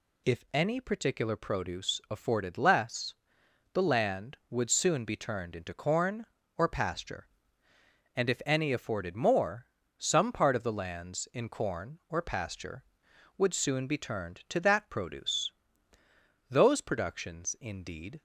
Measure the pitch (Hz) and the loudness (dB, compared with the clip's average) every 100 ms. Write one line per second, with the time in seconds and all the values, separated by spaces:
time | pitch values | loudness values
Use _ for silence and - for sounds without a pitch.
0 | _ _ - 120 _ 139 185 254 - 208 | _ _ 0 0 _ 0 0 -2 -4 -2
1 | 139 - 110 107 - 101 90 90 - - | 0 0 -2 -2 -2 -2 -2 -4 -4 -6
2 | _ 107 - 110 92 90 156 165 113 - | _ -6 0 0 0 4 6 6 2 -8
3 | - - _ _ _ _ _ 185 185 120 | -12 -14 _ _ _ _ _ 0 4 4
4 | 107 95 113 - _ 120 120 - 185 147 | 2 -2 -8 -18 _ -2 2 2 4 2
5 | 110 107 - 104 87 85 - - 147 160 | -2 -6 -4 -6 -6 -10 -10 -4 2 2
6 | 180 214 226 _ _ - 165 135 101 80 | 2 -2 -12 _ _ 0 0 2 -2 -2
7 | - - - _ _ _ _ _ _ _ | -10 -12 -14 _ _ _ _ _ _ _
8 | _ - 123 120 - 156 151 120 - 107 | _ -2 0 0 2 2 2 0 0 -2
9 | 90 95 180 247 90 107 - _ _ _ | -2 2 4 4 2 -4 -14 _ _ _
10 | - 151 226 - 151 123 117 104 92 85 | 2 4 4 4 4 4 0 -2 -4 -6
11 | 87 90 - 123 113 - 104 85 107 156 | -8 -10 -8 -8 -8 -4 -4 -4 -8 -16
12 | _ 160 - 98 82 - - 135 _ _ | _ -6 -2 -4 -4 -8 -12 -12 _ _
13 | _ - - - 190 - - 131 131 147 | _ -20 -20 0 0 2 0 -2 -2 -4
14 | - 104 87 - - 175 190 208 _ 117 | -4 -6 -6 -12 -6 0 4 2 _ -6
15 | 85 71 - - - _ _ _ _ _ | -6 -6 -4 -4 -4 _ _ _ _ _
16 | _ _ _ _ _ 127 220 294 - - | _ _ _ _ _ 6 6 6 -2 -2
17 | 90 - 98 82 92 - 117 98 92 80 | -2 -6 -10 -8 -10 -10 -10 -8 -8 -10
18 | 90 156 | -10 -12